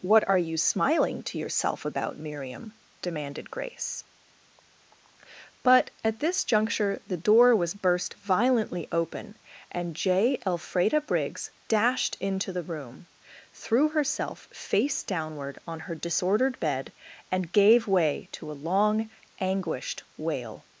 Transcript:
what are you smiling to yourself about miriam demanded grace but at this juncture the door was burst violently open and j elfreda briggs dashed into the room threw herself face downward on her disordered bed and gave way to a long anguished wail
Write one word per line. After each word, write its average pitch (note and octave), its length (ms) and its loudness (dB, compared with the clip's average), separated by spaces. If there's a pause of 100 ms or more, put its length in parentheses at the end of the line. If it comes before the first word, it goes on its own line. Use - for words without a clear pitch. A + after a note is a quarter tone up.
what G3+ 260 4
are G3 100 4
you D#3+ 200 0
smiling F3+ 640 0
to - 140 -8
yourself - 480 -4
about C#3 320 -4
miriam D3 560 -8 (300)
demanded D3 480 -6
grace - 540 -8 (1600)
but B3+ 300 4 (120)
at A3 160 0
this E4+ 240 -2
juncture G#3+ 640 0
the F3 160 -4
door A#3 340 6
was F3 200 0
burst F3+ 400 0
violently G3+ 760 0
open E3 460 -2 (320)
and F3 260 -4
j G3 480 2
elfreda F#3+ 580 0
briggs D#3+ 500 -4 (160)
dashed A3+ 500 0
into F#3+ 340 -2
the F3 120 -4
room D#3 420 -8 (480)
threw C#4 360 2
herself C#4+ 600 -4
face - 520 -2
downward D#3 640 -4
on E3 140 -6
her F3 120 -8
disordered G3 680 0
bed C#3 340 -2 (360)
and F#3 220 -2
gave G#3+ 360 6
way D#3+ 440 2
to D3+ 200 -8
a D3 60 -6
long G#3 500 2 (300)
anguished F#3 680 -4 (140)
wail C#3+ 480 -4 (160)